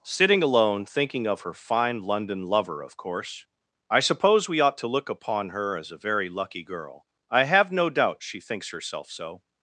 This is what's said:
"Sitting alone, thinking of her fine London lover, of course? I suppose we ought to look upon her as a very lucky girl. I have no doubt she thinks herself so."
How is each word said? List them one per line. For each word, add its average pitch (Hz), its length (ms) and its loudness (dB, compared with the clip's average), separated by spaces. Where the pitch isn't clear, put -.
"Sitting 190 380 4
alone, 110 420 4
thinking 135 440 -2
of 101 140 -2
her 85 140 -10
fine 120 500 -2
London 101 420 -4
lover, 90 360 0
of 69 140 -14
course? - 500 -8
I 120 80 4
suppose 202 480 4
we 160 140 0
ought 139 160 4
to - 100 -6
look 135 220 -2
upon 104 400 -4
her 98 280 -4
as 80 140 -10
a 82 60 -14
very 104 320 -2
lucky 92 340 -6
girl. 76 420 -12
I 123 140 4
have 185 300 4
no 175 160 0
doubt 127 340 0
she - 160 -12
thinks 101 300 -8
herself 80 420 -10
so." 85 300 -12